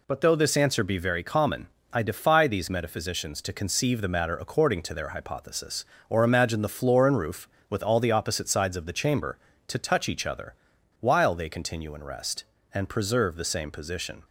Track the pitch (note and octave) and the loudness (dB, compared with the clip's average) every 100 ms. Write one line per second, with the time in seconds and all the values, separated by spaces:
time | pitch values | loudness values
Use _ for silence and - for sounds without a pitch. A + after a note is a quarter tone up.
0 | - C3+ E3 D#3+ D3+ D3 C#3+ - F#2+ F#2+ | -6 2 4 4 4 4 4 2 0 0
1 | F2+ F2 - D#3 C#3+ B1+ - _ _ A#2+ | 0 -2 0 0 2 0 -8 _ _ -4
2 | A2 G#2 D#3+ D#3+ D#3 G2+ E2+ F#2 E2 - | -2 0 4 6 4 0 -2 -4 -4 -6
3 | E2+ F2 D#2+ D2 - - G2+ - C3 A#2+ | -4 -6 -6 -8 -8 -6 -4 0 0 4
4 | G2 F2 E2 E2+ - - D#3 F#2 - D#2+ | 4 4 2 -2 0 4 4 4 -2 -8
5 | D2 E2 - C2+ - - - - - - | -6 -8 -8 -10 -8 -12 -8 -10 -10 -20
6 | _ A2 A#2 B2 B2 A2 G#2 - B2 B2 | _ 2 4 4 4 2 -2 0 4 6
7 | C3+ C3+ D#2 - - _ _ G2+ G2+ A#2 | 6 4 -2 -6 -16 _ _ -4 0 2
8 | A#2 A2 - G2+ F#2 G#2+ G2 F2+ D#2+ - | 4 2 0 -4 -2 0 0 -2 -6 -4
9 | D3 C3+ C#2+ - _ _ - B2+ - F3+ | -2 -2 -4 -10 _ _ -8 -8 0 0
10 | - - - C#2 - _ _ _ _ _ | 0 -4 -6 -6 -12 _ _ _ _ _
11 | A2+ E3 D3 E2+ D#2+ - D#2 E2 D#2 D2 | 0 2 2 0 -6 -6 -8 -8 -10 -12
12 | C#2+ C2 - - - _ _ G2+ G2 A#2 | -12 -10 -8 -10 -12 _ _ -6 -4 -4
13 | G2+ B2 G2 E2 E2 E2+ D#2 - D2+ F2+ | 0 2 0 -2 -4 -4 -6 -10 -8 -6
14 | - G#2+ _ | -8 -12 _